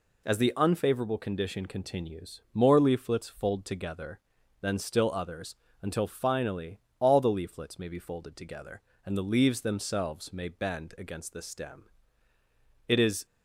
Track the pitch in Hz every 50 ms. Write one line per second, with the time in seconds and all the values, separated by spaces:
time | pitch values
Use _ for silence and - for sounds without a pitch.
0 | _ _ _ _ _ - 107 104 123 120 - - 151 165 175 - - 139 135 123
1 | 120 107 110 104 - 107 101 95 98 92 - 101 92 - - 101 98 - - 92
2 | 85 82 80 80 87 - - - _ _ _ 110 120 131 143 147 147 135 127 123
3 | - - 117 113 - - - - - 101 101 98 95 - 101 90 92 85 80 82
4 | 80 76 - _ _ _ _ _ _ _ _ _ - 98 98 95 - - - 117
5 | 113 113 - 95 87 85 82 80 82 - - _ _ _ _ _ - 101 - 117
6 | 104 - - - - 127 131 131 127 110 95 87 82 82 98 _ _ _ _ _
7 | - 131 139 139 127 117 104 95 87 - - - 78 - - - 90 87 85 87
8 | - - 85 85 82 80 80 - - 85 80 73 73 - - - _ _ _ _
9 | _ 98 98 98 95 98 110 123 131 135 120 117 - 113 104 98 - - 110 101
10 | 92 80 78 82 - - - 92 87 87 87 _ 98 95 87 80 80 78 - -
11 | 95 85 85 80 - - _ - - - - - 76 69 65 - - _ _ _
12 | _ _ _ _ _ _ _ _ _ _ _ _ _ _ _ _ _ - 120 117
13 | 117 110 101 - - _ _ _